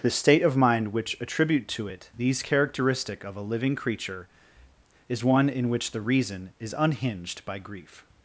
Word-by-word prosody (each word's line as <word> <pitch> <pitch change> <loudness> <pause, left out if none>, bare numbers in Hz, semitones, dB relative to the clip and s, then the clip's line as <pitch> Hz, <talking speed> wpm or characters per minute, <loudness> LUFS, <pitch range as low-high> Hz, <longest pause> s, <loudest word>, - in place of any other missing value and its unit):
The 120 - +3
state 145 +5 +6
of 160 -6 +3
mind 115 -5 +4
which 115 -1 -2
attribute 150 -1 +1
to 110 -1 -4
it 95 -2 -13
these 130 +2 0
characteristic 130 -7 0
of 100 0 -11
a 105 - -9
living 115 +6 -1
creature 95 -8 -5 0.8
is 125 -1 -4
one 135 +2 +5
in 125 -3 -2
which 120 0 -1
the 110 - -7
reason 105 -6 -1
is 110 -2 -8
unhinged 125 - -2
by 100 -1 -7
grief. 95 -3 -16
120 Hz, 175 wpm, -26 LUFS, 100-130 Hz, 0.8 s, state